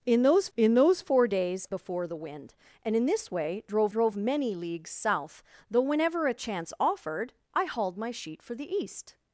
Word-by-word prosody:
In 240 0 +4
those 340 +9 +5
in 225 0 +5
those 320 +9 +6
four 265 -8 +5
days 185 -2 -2
before 180 -2 -5
the 170 - -8
wind, 150 -3 -12 0.3
and 220 0 -1
in 235 +2 +3
this 430 +8 0
way 175 +3 -4
drove 210 0 +1
drove 225 0 +1
many 240 +3 -1
leagues 170 -2 -8
south, - - -2 0.3
though 235 +3 +4
whenever 310 +3 +1
a 250 - 0
chance 180 -9 -6
offered 245 - -1 0.2
I 370 - +3
hauled 210 - -4
my 230 +2 -5
sheet 160 -10 -10
for 240 - -10
the 290 +8 -10
east. 400 - -6
225 Hz, 195 wpm, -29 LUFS, 185-270 Hz, 0.3 s, those